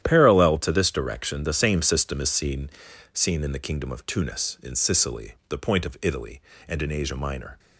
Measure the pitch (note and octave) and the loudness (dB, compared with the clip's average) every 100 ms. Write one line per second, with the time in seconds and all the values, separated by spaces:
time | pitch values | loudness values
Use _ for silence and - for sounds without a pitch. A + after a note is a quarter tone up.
0 | - E3 C3+ F#2+ E2+ D2+ - E2+ F#2 D#2 | 6 8 8 8 6 4 2 2 2 -2
1 | B1+ A1 - C#2+ D2 D2+ A2+ F#2 D2+ D#2+ | -4 -8 -8 -4 -4 0 2 2 2 0
2 | - C#2 C2+ - D2 C#2 C#2 - - - | -2 -4 -2 -2 -4 -6 -8 -14 -20 -20
3 | - - - E2 D2 C#2 - D2+ C2 A#1 | -14 -4 -2 -2 -2 -4 -6 -6 -6 -8
4 | - - C#2+ - - - B1 C2 - - | -6 -4 -4 -4 -8 -8 -8 -4 0 0
5 | - A#1 G1+ - _ C#2+ - F#2+ D2+ - | 0 -4 -12 -18 _ -6 0 0 -2 -4
6 | F#2 C2+ A1+ A#1 _ - - D#2+ D2 D2+ | -4 -4 -10 -16 _ -20 -8 -6 -4 -4
7 | C2+ C2 C#2 C2 G1+ - _ | -4 -4 -6 -6 -10 -18 _